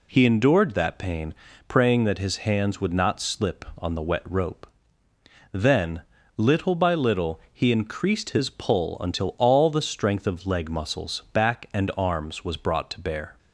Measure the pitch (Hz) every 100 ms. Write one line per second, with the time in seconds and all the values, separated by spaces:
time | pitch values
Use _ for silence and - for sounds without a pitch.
0 | _ 135 123 113 131 175 196 95 82 -
1 | 95 82 78 - - - _ 131 123 120
2 | 110 92 95 - 107 101 101 98 95 90
3 | 92 - - - 95 - - - 85 80
4 | 80 85 - 92 85 - - _ _ _
5 | _ _ _ - _ 95 117 127 82 82
6 | - _ _ - 110 160 - 175 180 170
7 | 123 92 82 80 _ _ 123 113 107 -
8 | 185 214 - - 131 - - 104 82 85
9 | 90 - 92 - 120 135 160 151 147 -
10 | 107 101 - 85 95 90 80 80 78 80
11 | 82 - - 107 113 120 - 104 95 -
12 | 92 82 78 - 90 80 92 78 73 -
13 | 87 78 - - _